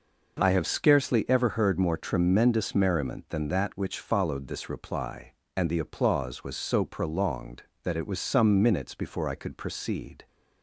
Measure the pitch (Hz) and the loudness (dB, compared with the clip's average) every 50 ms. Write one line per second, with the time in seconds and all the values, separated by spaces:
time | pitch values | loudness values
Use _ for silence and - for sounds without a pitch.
0 | _ _ _ _ _ _ _ - 98 95 92 92 82 - - - - 151 147 143 | _ _ _ _ _ _ _ 0 2 4 4 2 0 0 -6 2 4 6 6 6
1 | - - 127 113 - - 127 123 123 110 - 113 110 98 90 80 92 87 82 78 | 4 2 0 0 2 2 2 2 2 0 0 2 2 2 4 2 2 0 0 -2
2 | - - - 90 87 90 92 104 120 123 110 113 101 - - 101 98 95 87 78 | -2 -2 0 2 4 4 4 6 4 4 2 2 -2 0 0 2 2 4 2 2
3 | 69 64 57 52 - _ - 78 78 73 85 92 98 - - - 98 95 - - | 0 -2 -6 -8 -10 _ -4 -4 -2 0 0 0 -2 -2 -4 -6 -6 -6 -6 -10
4 | - - 113 101 95 82 71 69 67 65 73 - - - 71 65 - - - 73 | -4 -2 0 0 0 0 -2 -4 -4 -6 -8 -8 -6 -8 -8 -10 -6 -6 -4 -4
5 | 64 57 55 60 - - _ _ _ _ _ 95 90 76 85 82 76 - - - | -4 -4 -8 -12 -16 -18 _ _ _ _ _ -2 0 0 0 -2 -2 -4 -4 0
6 | 127 113 92 73 65 64 - - - 69 69 - - - - 107 95 - - - | 0 2 2 0 -2 -4 -8 -10 -10 -10 -8 -8 -4 0 0 0 0 -2 -4 -4
7 | 95 78 78 90 101 85 67 58 57 58 60 - - _ _ _ _ 92 82 82 | -4 -2 0 0 0 0 -2 -4 -8 -12 -14 -16 -18 _ _ _ _ -4 -2 -2
8 | 80 - 98 - - - - 131 110 107 101 95 104 120 104 71 65 - - - | -2 -4 -4 -6 -4 -2 2 4 4 6 4 4 4 4 2 0 -4 -8 -8 -8
9 | - - - 90 80 71 71 - - 80 67 - - 90 - - - - 104 78 | -8 -6 -4 -4 -2 -2 -4 -4 -8 -10 -10 -8 -10 -8 -8 -6 -6 -6 -6 -6
10 | 58 58 73 - - _ _ _ _ _ _ _ | -6 -10 -16 -18 -20 _ _ _ _ _ _ _